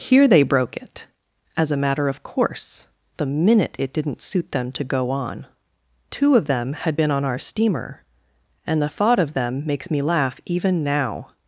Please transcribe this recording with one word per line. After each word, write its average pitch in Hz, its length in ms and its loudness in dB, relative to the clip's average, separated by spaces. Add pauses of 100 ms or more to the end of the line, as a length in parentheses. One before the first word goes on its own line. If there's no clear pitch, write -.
Here 269 260 6
they 190 140 8
broke 131 360 2
it - 280 -14 (500)
as 156 140 0
a 147 80 0
matter 139 320 0
of - 140 -8
course, - 640 -4 (300)
the 147 100 -2
minute 165 500 2
it 135 160 -4
didn't 147 260 -4
suit - 320 -4
them 127 200 -4
to 135 120 -8
go 131 280 -2
on. 135 340 -6 (640)
Two 285 260 2
of 170 120 2
them 127 260 0
had 156 240 -2
been 151 160 2
on 139 140 0
our 131 120 -2
steamer, 190 680 -2 (600)
and 156 160 0
the 147 60 2
thought 220 320 2
of 156 140 0
them 131 340 -2
makes 143 240 -4
me 147 100 0
laugh 143 440 0
even 175 400 0
now. 139 460 -2 (160)